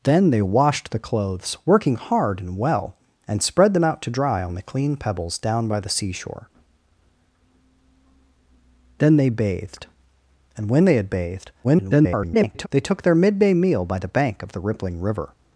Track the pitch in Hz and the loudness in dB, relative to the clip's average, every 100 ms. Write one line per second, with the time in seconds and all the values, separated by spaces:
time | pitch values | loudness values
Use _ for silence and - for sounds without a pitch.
0 | - 165 190 113 98 110 147 - - 113 | 2 4 4 2 2 2 2 0 -6 -10
1 | - 113 98 92 - - - 214 165 117 | -4 -4 -2 -6 -10 -6 2 2 2 -4
2 | - 233 120 95 90 92 131 123 - - | -2 -2 -2 -4 -8 -4 -2 -2 -6 -16
3 | _ _ - 104 - - 208 185 165 143 | _ _ -6 -4 0 4 4 4 0 -2
4 | - 120 139 98 90 87 - 131 143 143 | -6 -2 -2 -2 -4 -8 -6 -4 -2 -2
5 | 110 90 85 - 110 113 113 104 98 - | -4 -4 -6 -6 -4 -2 -2 -4 -4 -6
6 | 101 87 - - - _ _ _ _ _ | -4 -8 -12 -14 -18 _ _ _ _ _
7 | _ _ _ _ _ _ _ _ _ _ | _ _ _ _ _ _ _ _ _ _
8 | _ _ _ _ _ _ _ _ _ _ | _ _ _ _ _ _ _ _ _ _
9 | 151 151 135 110 107 90 - - - _ | 4 6 4 0 -2 -2 -8 -16 -20 _
10 | _ _ _ _ _ - 104 135 190 131 | _ _ _ _ _ -10 0 4 4 4
11 | 98 95 87 95 - _ 123 143 95 143 | 0 -4 -4 -8 -14 _ 2 2 4 2
12 | 151 107 87 226 - - - 139 - 196 | 4 2 0 2 0 -4 -2 -2 -2 -2
13 | 180 165 196 196 202 175 185 123 90 92 | 2 4 2 4 2 4 2 0 -2 -4
14 | 92 127 139 92 98 98 98 110 95 85 | -2 -2 -2 -4 -12 -6 -6 -4 -6 -4
15 | 98 104 73 _ _ | -4 -4 -8 _ _